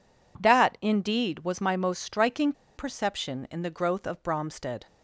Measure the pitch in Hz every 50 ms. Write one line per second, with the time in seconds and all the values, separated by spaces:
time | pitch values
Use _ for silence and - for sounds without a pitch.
0 | _ _ _ _ _ _ _ - 185 214 240 254 220 - - _ - 214 214 208
1 | 175 208 214 233 247 196 151 151 156 175 180 - 196 190 185 185 185 185 180 -
2 | - - - 214 220 247 247 - 302 285 285 _ _ _ _ - - 262 - -
3 | 220 202 202 - - - 131 131 131 - - 170 175 175 165 - 180 175 180 196
4 | - - 175 - _ 175 160 151 151 156 - - - 131 120 107 - - _ _